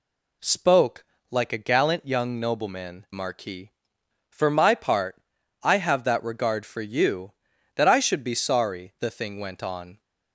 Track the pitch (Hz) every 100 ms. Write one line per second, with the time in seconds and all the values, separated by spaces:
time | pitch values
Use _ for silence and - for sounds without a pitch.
0 | _ _ _ _ - - - 180 131 -
1 | _ _ _ 123 117 113 107 123 151 170
2 | 135 127 120 120 117 113 107 92 90 90
3 | - 98 92 - - 92 95 _ _ _
4 | _ _ _ - 151 151 180 233 - 107
5 | 95 - _ _ _ _ 147 196 170 135
6 | 123 117 117 117 120 110 107 - 107 123
7 | 170 92 98 _ _ _ _ - 156 254
8 | - 160 123 117 - 127 110 90 92 _
9 | 117 - 107 101 98 92 98 90 90 98
10 | _ _ _